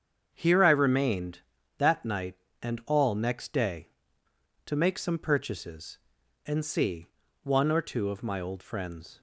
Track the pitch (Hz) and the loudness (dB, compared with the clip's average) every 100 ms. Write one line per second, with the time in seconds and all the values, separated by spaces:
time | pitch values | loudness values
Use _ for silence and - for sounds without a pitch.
0 | _ _ _ _ 165 180 180 143 139 131 | _ _ _ _ 2 6 6 6 4 4
1 | 139 95 90 87 _ _ _ _ 143 165 | 2 0 -4 -10 _ _ _ _ 2 2
2 | 113 101 92 - _ _ 120 117 - 151 | -2 -4 -4 -10 _ _ -6 -6 0 2
3 | 131 104 117 127 - 135 107 82 - _ | 2 2 -2 -4 -4 -2 -2 -4 -14 _
4 | _ _ _ _ _ _ - 147 175 185 | _ _ _ _ _ _ -6 0 0 -2
5 | - 165 - 143 - 95 - 80 - - | -4 -4 0 0 0 -8 -8 -14 -16 -20
6 | _ _ _ _ - 151 151 - 113 85 | _ _ _ _ -4 -4 -2 -2 -2 -2
7 | - _ _ _ 135 135 147 160 - 123 | -12 _ _ _ -2 0 2 0 -2 -4
8 | 101 101 113 98 90 95 - 107 90 85 | -4 -4 -6 -4 -4 -8 -8 -6 -6 -10
9 | 82 - | -16 -20